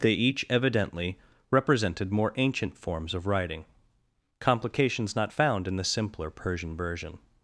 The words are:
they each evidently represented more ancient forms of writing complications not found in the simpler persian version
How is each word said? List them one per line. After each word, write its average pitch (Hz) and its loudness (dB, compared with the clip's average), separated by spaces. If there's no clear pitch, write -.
they 113 6
each 120 2
evidently 110 0
represented 107 2
more 107 2
ancient 131 -2
forms 82 -6
of 90 -4
writing 90 -2
complications 120 0
not 107 -2
found 113 0
in 95 -2
the 92 -2
simpler 98 -4
persian 85 -4
version 85 -6